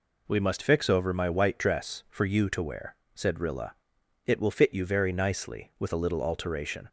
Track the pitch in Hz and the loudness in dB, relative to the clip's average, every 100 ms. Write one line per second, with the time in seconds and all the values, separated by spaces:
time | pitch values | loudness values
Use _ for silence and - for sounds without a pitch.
0 | _ _ - 107 98 - - 147 - 95 | _ _ -2 0 0 0 2 2 4 2
1 | 92 90 90 87 101 - 101 82 - - | 2 0 0 2 2 2 0 0 -4 -14
2 | _ - 98 104 101 - 78 53 - _ | _ -2 2 2 2 0 -4 -6 -12 _
3 | _ - 98 85 82 65 55 - _ _ | _ -4 -2 0 -4 -4 -8 -12 _ _
4 | _ _ - 120 104 - 151 95 92 101 | _ _ -2 2 0 4 4 4 0 0
5 | 95 92 98 92 - 57 - _ 95 82 | 0 0 -2 -2 -8 -12 -14 _ -4 0
6 | 85 82 69 82 87 78 73 - - | 0 0 -2 -4 -4 -4 -6 -8 -10